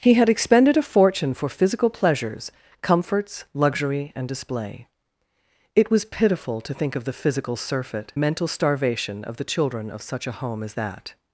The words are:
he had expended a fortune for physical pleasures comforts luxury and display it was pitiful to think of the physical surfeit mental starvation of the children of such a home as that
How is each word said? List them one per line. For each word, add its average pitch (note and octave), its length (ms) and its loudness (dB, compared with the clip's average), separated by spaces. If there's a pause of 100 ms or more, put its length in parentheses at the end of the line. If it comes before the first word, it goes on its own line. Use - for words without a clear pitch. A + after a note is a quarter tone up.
he B3 140 8
had A3+ 140 6
expended B3+ 480 4
a D#4 40 4
fortune F#3+ 540 2
for D3 120 -6
physical G#3 440 0
pleasures A#2+ 600 -2 (300)
comforts G3 720 0
luxury C#3+ 640 0
and C3 120 -6
display A#2 600 -8 (880)
it G#3+ 160 4
was A3 140 2
pitiful E3+ 560 -2
to - 120 -10
think C#3+ 220 -4
of A#2+ 100 -6
the C3 80 -4
physical B2+ 420 -2
surfeit - 640 -6
mental D#3 280 -2
starvation C3 760 -2
of A2+ 140 -10
the - 80 -6
children A#2+ 460 -4
of G#2 120 -12
such - 240 -8
a B2 60 -6
home A2+ 300 -6
as G#2+ 100 -10
that G2+ 420 -8 (180)